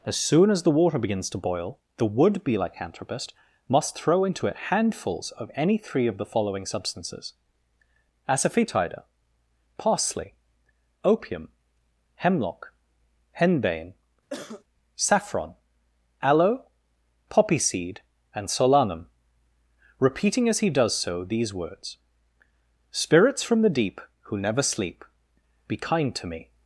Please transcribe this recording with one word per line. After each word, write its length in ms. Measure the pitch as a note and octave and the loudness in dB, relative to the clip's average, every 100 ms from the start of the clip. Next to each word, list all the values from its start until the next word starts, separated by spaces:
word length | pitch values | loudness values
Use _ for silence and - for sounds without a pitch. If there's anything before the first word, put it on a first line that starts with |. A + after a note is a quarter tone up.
As 120 | - - | -6 -4
soon 320 | - D3+ G3+ | 2 6 6
as 140 | F#3+ | 4
the 80 | E3+ | 2
water 260 | D3+ E3+ C3+ | 2 2 0
begins 320 | G#2+ G2 - | -2 -4 -4
to 80 | G2 | -6
boil 420 | F#2 F2 F2+ - _ - | -4 -4 -6 -12 _ -4
the 80 | |
would 380 | A2 G#2+ F3+ G3 | -2 4 4 2
be 140 | - | -2
lycanthropist 800 | G#2+ F2 - - - - A#2+ - _ _ _ _ | -2 -2 -6 -14 -12 -12 -10 -12 _ _ _ _
must 300 | C3+ - - | 0 0 -4
throw 260 | - F3+ | 0 2
into 240 | F#3+ - G2+ | 2 -2 -4
it 220 | - - | -4 -2
handfuls 640 | G3 A3+ - G#2+ - - | 2 2 0 -6 -6 -8
of 200 | - A2 | -12 -10
any 220 | - E3 G#3+ | -4 -2 -2
three 300 | - C#3 A#2+ | -2 0 0
of 100 | G2+ | -2
the 80 | |
following 400 | G#2 A#2 G#2 G2 | -4 -2 -2 -6
substances: 680 | F#2+ G#2 - - - - - _ _ _ _ _ _ _ _ _ - | -8 -8 -8 -10 -14 -14 -16 _ _ _ _ _ _ _ _ _ -4
Asafoetida, 760 | C#3 E3+ - A3+ G2+ F2 - - _ _ _ _ _ _ - | -2 0 0 0 0 -2 -6 -18 _ _ _ _ _ _ -4
parsley, 580 | A3 F#3+ - - - _ _ _ _ _ _ _ | -2 0 -2 -6 -10 _ _ _ _ _ _ _
opium, 460 | F3 G#3+ - E2 D#2+ _ _ _ _ _ _ | 2 2 0 -10 -10 _ _ _ _ _ _
hemlock, 560 | _ F3 F3+ F#2+ - - _ _ _ _ _ _ - | _ 0 2 -2 -6 -20 _ _ _ _ _ _ 0
henbane, 560 | F3 E3 G#2 E2 F2 - _ _ _ C4+ - G#3+ _ _ _ - | 2 4 0 -2 -10 -18 _ _ _ -14 -12 -18 _ _ _ -6
saffron, 580 | - G3+ - F#2 D#2+ - _ _ _ _ _ _ | 0 0 0 -6 -6 -14 _ _ _ _ _ _
aloe, 400 | C3+ D#3 F3+ C4 - _ _ _ _ _ _ | 2 4 4 0 -8 _ _ _ _ _ _
poppy 300 | - G#3+ D#3 | 2 4 0
seed 420 | - F#2+ F2 G2 _ _ _ | 0 -4 -6 -12 _ _ _
and 160 | G#2+ G2+ | -10 -8
solanum; 560 | - C3 C#3+ A2+ E2 - _ _ _ _ _ _ _ _ _ | 2 4 6 4 -2 -12 _ _ _ _ _ _ _ _ _
repeating 500 | C3 - G3+ B3+ A#3 | 0 2 0 2 0
as 100 | G#3+ | 2
he 100 | G#3 | 2
does 260 | C#3 A2 - | 2 2 0
so 280 | - F2 | -4 -6
these 300 | F#2 A2+ A#2 | -4 -2 -2
words: 440 | F#2+ D#2+ - - - _ _ _ _ _ _ _ _ _ | -4 -8 -10 -16 -18 _ _ _ _ _ _ _ _ _
"Spirits 540 | - - D#3 A#3+ C4+ | -10 4 6 6 2
from 180 | - A3+ | -2 2
the 140 | A3 C3+ | 2 2
deep 260 | G2 - - _ | -2 -4 -20 _
Who 180 | - G#2 | -8 -4
never 240 | G2+ A#2+ | -2 0
sleep, 400 | C3+ - F2+ - - _ _ _ _ _ - | -2 -2 -6 -8 -20 _ _ _ _ _ -10
Be 100 | G#2+ | -8
kind 380 | - E3 C#3 - | -2 0 0 -4
to 100 | F#2 | -10
me. 260 | E2 - _ | -10 -14 _